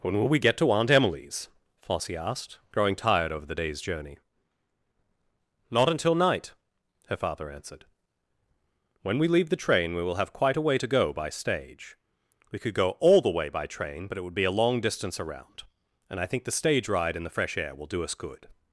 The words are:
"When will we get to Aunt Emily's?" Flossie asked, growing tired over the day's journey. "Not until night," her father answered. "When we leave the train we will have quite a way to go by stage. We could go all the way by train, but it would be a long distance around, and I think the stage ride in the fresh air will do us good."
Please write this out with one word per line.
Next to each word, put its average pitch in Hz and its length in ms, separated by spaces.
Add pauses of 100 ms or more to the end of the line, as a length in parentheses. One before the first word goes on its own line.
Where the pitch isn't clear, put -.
"When 92 140
will 107 120
we 147 120
get 117 180
to 151 140
Aunt 110 180
Emily's?" 101 600 (300)
Flossie 87 380
asked, 92 400 (140)
growing 101 240
tired 87 360
over 76 140
the 80 160
day's 78 220
journey. 73 360 (1500)
"Not 120 200
until 165 260
night," 170 380 (560)
her 95 80
father 78 340
answered. 71 320 (1200)
"When 104 160
we 160 80
leave 170 220
the 170 80
train 87 380
we 87 80
will 87 120
have 98 160
quite 135 240
a 156 60
way 147 160
to 127 100
go 110 240
by 76 180
stage. 69 680 (520)
We 104 100
could 107 160
go 95 160 (100)
all 180 200
the 113 80
way 82 200
by 76 180
train, 80 400
but 95 100
it 92 60
would 90 120
be 98 100
a 95 140
long 120 200
distance 104 400
around, 73 440 (460)
and 92 120
I 92 60
think 127 180
the 113 60
stage 143 360
ride 85 300
in 85 80
the 82 100
fresh - 220
air 73 180
will 73 120
do 87 140
us 80 140
good." - 320 (260)